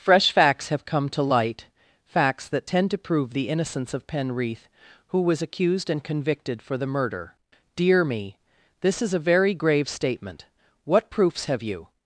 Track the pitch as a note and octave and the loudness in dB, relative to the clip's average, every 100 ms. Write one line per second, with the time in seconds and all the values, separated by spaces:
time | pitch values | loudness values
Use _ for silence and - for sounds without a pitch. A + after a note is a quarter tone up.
0 | - F#3 - - D3+ C#3 - D3 - D3+ | 6 6 6 4 4 4 -4 -6 -2 -2
1 | C#3 - C#3 B2 A2+ A#2 - _ _ _ | -2 -2 0 2 0 -6 -18 _ _ _
2 | _ F3 C3+ - - C#3 - F3+ F#3+ G3 | _ 0 0 -2 -6 -6 -2 0 0 -4
3 | - D#3+ B2+ C3+ A#2 D#3+ D#3 C#3 B2 C3+ | -2 -2 0 -4 -2 -2 -2 -6 -6 -8
4 | - D3+ C3 B2 A#2+ A2+ _ _ - - | -6 -6 -4 -2 -4 -6 _ _ -20 -20
5 | _ F#3 F3 D#3+ D#3+ - F3 F#3+ - D3+ | _ 0 0 0 -4 -2 0 0 -2 -6
6 | - D3+ C#3+ C#3+ - A#2 - C3 C3+ C#3 | -4 -4 -2 -4 -4 -8 -6 -6 -4 -2
7 | B2 F2+ E2+ _ _ _ _ - F3+ F#3 | -4 -4 -12 _ _ _ _ -2 2 4
8 | D#3 A2+ G2 - _ _ _ _ F#3 F#3 | 2 -4 -8 -16 _ _ _ _ -2 0
9 | A3 F3+ D#3 F3 G3 F3 D#3+ D3 C#3 - | -2 -2 2 4 2 2 2 2 0 -4
10 | C#3 B2 G2 D#2 - _ _ _ - G3 | -4 -4 -10 -14 -20 _ _ _ 0 0
11 | - - F3+ - - B2 A2 F2+ E2 _ | 0 0 0 0 -6 -4 -4 -8 -10 _